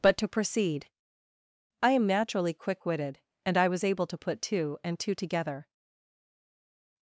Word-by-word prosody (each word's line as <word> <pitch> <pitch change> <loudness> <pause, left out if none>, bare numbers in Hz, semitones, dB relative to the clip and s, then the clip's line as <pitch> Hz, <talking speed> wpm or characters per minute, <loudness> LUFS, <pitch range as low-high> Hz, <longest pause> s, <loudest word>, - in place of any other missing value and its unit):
"But 195 0 +8
to 215 - 0
proceed. 200 -8 0 0.9
I 240 +1 +7
am 255 -5 +5
naturally 195 -3 +2
quick 190 +3 -5
witted, 150 -5 -2 0.3
and 185 -1 +2
I 180 0 +7
was 180 +1 -1
able 195 -3 +1
to 175 +1 -8
put - - -5
two 160 -8 -1
and 170 -1 -4
two 200 - -1
together. 165 -7 -4
180 Hz, 155 wpm, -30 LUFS, 165-200 Hz, 0.9 s, But